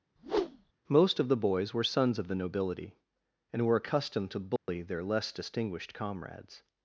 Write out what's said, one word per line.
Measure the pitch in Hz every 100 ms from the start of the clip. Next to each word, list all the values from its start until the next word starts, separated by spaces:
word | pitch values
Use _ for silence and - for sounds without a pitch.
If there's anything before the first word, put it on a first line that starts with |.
| _ _ 254 415 349 - _ _ _
Most | 143 185 -
of | 131
the | 123
boys | 104 92 104
were | 117
sons | 113 - 127 110
of | 90
the | 95
nobility | 92 98 95 87 - _ _ _ _ _ _
and | 117 117
were |
accustomed | 117 - 147 - 113 95
to | 104
bully | 95 - - 87
their | 87 85
less | 95 107 -
distinguished | - - - 110 85 -
comrades. | - 104 95 - 90 98 - _ _